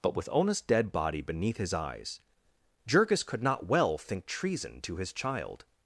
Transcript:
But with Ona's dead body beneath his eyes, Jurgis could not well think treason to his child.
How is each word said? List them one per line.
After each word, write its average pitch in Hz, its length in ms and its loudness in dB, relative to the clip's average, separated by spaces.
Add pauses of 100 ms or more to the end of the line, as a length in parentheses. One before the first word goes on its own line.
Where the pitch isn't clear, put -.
But - 140 2
with 85 160 -2
Ona's 190 300 2
dead 113 300 2
body 78 300 0
beneath 82 360 -2
his 92 160 -2
eyes, 67 460 -6 (680)
Jurgis 196 360 4
could 117 200 -4
not 135 240 0
well 110 300 4
think - 280 -6
treason 90 560 -4
to - 160 -6
his 92 160 -4
child. 98 520 -6 (200)